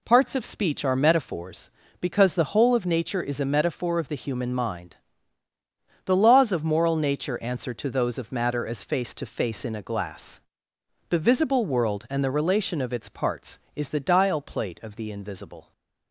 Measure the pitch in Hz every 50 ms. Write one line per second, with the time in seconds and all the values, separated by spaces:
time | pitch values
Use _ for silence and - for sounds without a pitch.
0 | _ - 233 247 269 - - 262 - - - - 208 165 143 - - 135 131 131
1 | 139 156 170 160 - - 104 85 85 92 92 - - - _ _ _ _ _ _
2 | - 180 - 208 196 185 - 175 151 - - 208 233 247 247 233 175 180 170 165
3 | 170 - - 185 - - 139 127 139 135 143 147 156 170 - - 180 170 170 170
4 | 156 - 151 131 - 143 131 123 123 123 127 127 123 110 90 87 90 92 - _
5 | _ _ _ _ _ _ _ _ _ _ _ _ _ _ _ _ _ _ _ _
6 | _ - 185 190 208 226 247 269 262 202 202 156 151 160 156 160 170 165 165 160
7 | 151 143 143 139 - - 123 - - 120 127 120 - 127 117 - - 135 117 135
8 | 123 123 120 - 120 - 131 120 120 120 120 120 107 104 120 - - - 156 131
9 | 120 - - - - - - - 127 117 110 - - 117 110 107 98 - 113 107
10 | 90 78 76 - - - - - _ _ _ _ _ _ _ _ _ _ _ _
11 | _ _ 175 165 156 220 254 - 311 240 277 254 220 165 131 123 117 107 104 101
12 | - - 139 139 139 135 131 151 156 175 190 214 202 - 180 147 127 120 127 117
13 | - - _ - 156 113 85 - - - - - _ _ _ 147 147 - - 147
14 | 139 - 175 185 196 196 175 147 - - - 135 113 95 85 - - 110 104 -
15 | 110 107 101 101 98 104 98 90 101 80 87 82 - _ _ _ _ _ _ _
16 | _ _